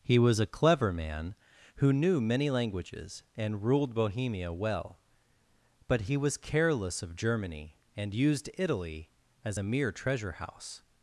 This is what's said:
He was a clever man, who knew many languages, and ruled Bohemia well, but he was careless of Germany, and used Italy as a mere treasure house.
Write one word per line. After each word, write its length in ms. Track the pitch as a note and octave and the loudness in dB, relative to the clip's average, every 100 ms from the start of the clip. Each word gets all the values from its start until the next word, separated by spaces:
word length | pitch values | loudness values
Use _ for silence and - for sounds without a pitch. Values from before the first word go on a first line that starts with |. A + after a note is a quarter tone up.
He 140 | - A#2+ | 6 8
was 220 | A#2+ G#2+ | 8 6
a 80 | G#2+ | 0
clever 440 | - D#3 E3 A2 | 4 4 6 2
man, 440 | E2+ D#2 D2+ E2 - _ _ - | 0 -4 -6 -8 -10 _ _ -20
who 180 | - C#3 | 2 4
knew 280 | C3+ E3+ E3+ | 4 2 2
many 280 | A2 B2 D3 | 2 2 2
languages, 720 | B2+ A#2 F#2+ E2+ - - - _ - | 0 -2 -4 -8 -12 -14 -16 _ -6
and 260 | G#2+ G#2+ | -4 -2
ruled 300 | G#2+ C#3+ C#3+ | 2 2 2
Bohemia 580 | A2+ A2 G2+ B2+ G2 F2 | 0 -2 -2 -4 -4 -6
well, 460 | E2+ A2 F#2 - - _ _ _ _ _ _ _ _ - | -4 -2 -4 -6 -16 _ _ _ _ _ _ _ _ -2
but 140 | B2 | -2
he 160 | G2 C#3+ | 0 0
was 200 | C#3+ - | 0 -2
careless 680 | - D3+ E3 C#3 F#2 - | -2 0 2 0 -2 -6
of 120 | E2+ | -8
Germany, 600 | F2 A2+ A#2 F#2+ D#2 D2+ _ _ | -2 0 0 -2 -8 -12 _ _
and 160 | - G#2 | -8 -4
used 380 | G#2 D3 C#3+ - - | 2 2 2 -4 -4
Italy 520 | F#3 A2+ E2+ D#2+ E2 _ _ _ | -2 -2 -4 -8 -14 _ _ _
as 140 | A2 G2+ | -6 -4
a 60 | |
mere 280 | G2 C3 B2+ | -2 0 -2
treasure 420 | - C3 C3 G#2 | -2 -4 -2 -4
house. 500 | D#2+ D#2+ - - - _ _ | -8 -12 -12 -16 -16 _ _